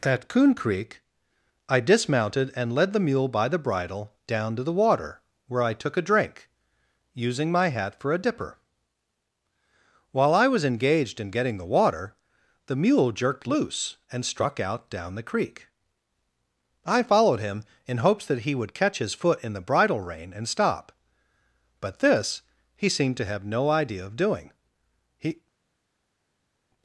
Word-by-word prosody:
At 130 -2 +1
Coon 265 +1 +6
Creek 105 - -4 0.7
I 130 -1 +5
dismounted 135 - +3
and 120 -2 -3
led 190 +9 +3
the 220 - +1
mule 135 -7 +2
by 110 -5 0
the 185 - -1
bridle 100 - -5
down 110 -1 -3
to 125 - -4
the 165 - -2
water, 215 +3 +2 0.3
where 125 -1 -1
I 115 -2 0
took 115 +7 -6
a 180 - +2
drink, 205 +3 +1 0.6
using 125 +7 -2
my 180 +1 +4
hat 100 - -4
for 140 - -2
a 170 - +2
dipper. 230 +5 -4 1.5
While 140 +3 +4
I 245 - +7
was 240 - +2
engaged 135 - +1
in 105 -3 -8
getting 120 -1 -1
the 90 - -11
water, - - +1 0.5
the 135 - -4
mule 170 - +4
jerked 100 - -3
loose - - -2
and 125 0 -5
struck - - -2
out - - -5
down 90 +3 -9
the 115 - -9
creek. 230 - -5 1.2
I 245 +1 +3
followed 215 - +5
him 105 +1 -6 0.2
in 125 -2 -4
hopes 205 - +3
that 140 -6 -2
he 145 -1 -1
would 110 -6 -5
catch 200 0 +1
his - - -3
foot 170 -5 +1
in 115 -3 -7
the 100 - -9
bridle 90 - +3
rein 85 0 -12
and 110 +5 -10
stop, 115 - 0 0.9
but - - -9
this - - +3 0.3
he 195 -2 0
seemed 140 -8 +1
to 125 - -3
have 100 0 -7
no 120 +8 0
idea 130 -12 -1
of 100 +3 -14
doing. - - -2 0.6
He - - -6
130 Hz, 165 wpm, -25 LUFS, 110-175 Hz, 1.5 s, I